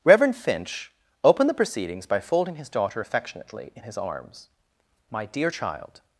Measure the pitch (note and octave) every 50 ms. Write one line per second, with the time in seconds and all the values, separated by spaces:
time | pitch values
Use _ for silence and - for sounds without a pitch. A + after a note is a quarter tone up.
0 | _ D#3+ F#3+ A3 C#4+ C4+ A#3 - - - G2+ D#2+ F2+ - - - - - _ _
1 | _ _ _ _ - C#3+ F3 - C4+ D4 D#4+ - A3 - - A2+ F#2 E2+ F2 F#2
2 | - _ - G2 - - E3+ F3 F3+ F#3 E3 D3 D3 - - A#2+ G2+ G2 - A#2
3 | G#2 - - A#2+ - - - - - - - - B1+ - _ - G#2+ G#2+ G2+ G2
4 | F#2+ F2+ D2+ C2 A#1+ - - - - _ _ _ _ _ _ _ _ _ _ _
5 | _ _ A2+ A2 G#2+ G2+ - C#3 D#3 E3 - - A#2+ F#2 D#2 C#2 - - _ -
6 | _ _ _